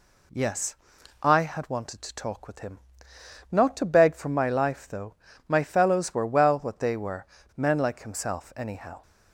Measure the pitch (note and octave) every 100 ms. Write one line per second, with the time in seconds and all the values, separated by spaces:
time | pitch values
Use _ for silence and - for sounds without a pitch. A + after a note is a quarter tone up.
0 | _ _ _ - B2 F#2+ - - _ _
1 | - _ C#3+ D#3 D#3+ - - B2 A#2 -
2 | - - A#2 G2 - - G2+ G2 _ -
3 | - - - - - F#3 C4 - G3+ E3
4 | E3 - C#3+ C#3+ B2+ B2+ C#3 C3+ - G2+
5 | G#2 _ _ - - D#3 D3 F3+ F#3 F#3
6 | F3 A#2+ A2+ C3+ D3 D3 C#3 - A#2+ A2+
7 | G2+ F#2 - - _ - C#3 D3+ B2+ -
8 | A2+ G2+ A#2 F2 - - A2+ F#2+ E2+ F2+
9 | _ _ _